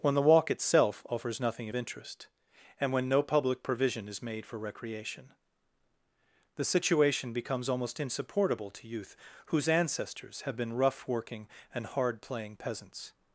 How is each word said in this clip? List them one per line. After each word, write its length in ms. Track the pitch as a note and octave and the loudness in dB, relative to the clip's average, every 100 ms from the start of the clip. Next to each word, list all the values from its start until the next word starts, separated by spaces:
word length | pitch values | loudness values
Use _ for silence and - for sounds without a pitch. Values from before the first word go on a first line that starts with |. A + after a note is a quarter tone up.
When 140 | D3 | 4
the 60 | C#3+ | 6
walk 280 | C#3+ D#3+ - | 8 8 6
itself 560 | C3 - E3 A2 - - | -2 4 6 6 2 -4
offers 320 | A#2+ A#2+ A2 | -4 -4 -2
nothing 280 | A#2+ - A2 | -2 -2 -6
of 80 | |
interest, 540 | B2 A#2+ A#2+ - - - _ _ - - - | -4 -6 -10 -12 -16 -18 _ _ -20 -20 -4
and 100 | C3+ | 0
when 160 | C3 B2+ | 0 4
no 160 | C#3 | 2
public 400 | D3 D3+ B2+ B2+ | 4 2 2 -2
provision 460 | - A#2+ C3 A2+ G2+ | -2 0 0 0 -8
is 120 | G2+ | -8
made 240 | A#2+ A2 - | -8 -8 -8
for 140 | A2 | -8
recreation, 720 | G#2+ - A2+ A2 G#2+ - C3 _ _ _ _ _ _ _ _ _ _ _ _ - | -8 -8 -8 -8 -8 -12 -18 _ _ _ _ _ _ _ _ _ _ _ _ -6
the 100 | C#3 | 0
situation 680 | F3+ - D#3+ D3 C3+ B2+ | 0 2 4 4 2 -4
becomes 380 | A#2 - B2+ B2 | -6 -2 -2 0
almost 280 | B2+ A#2+ - | -2 -2 -4
insupportable 720 | C#3 - C3 G3+ F#3+ A#2 G2+ | -6 -6 -4 0 0 0 -4
to 180 | - A2+ | -12 -8
youth 260 | A2+ G2 - - - - | -8 -8 -18 -20 -20 -2
whose 220 | D#3 C#3+ | 0 4
ancestors 720 | E3 E3 - G#2 - - - | 2 2 -2 -6 -8 -14 -8
have 160 | - A#2 | -8 -4
been 160 | A#2 | -4
rough 340 | A#2 C3+ - - | 2 2 2 -4
working 400 | A#2+ - A2+ G#2+ - - | -4 -4 -12 -12 -20 -10
and 120 | B2+ A2 | -8 -4
hard 360 | - B2 A2+ | -2 -2 -2
playing 360 | - A#2+ G#2+ G#2 | -8 -8 -8 -8
peasants. 560 | C3+ A2 F#2+ - - _ _ | -8 -8 -12 -16 -16 _ _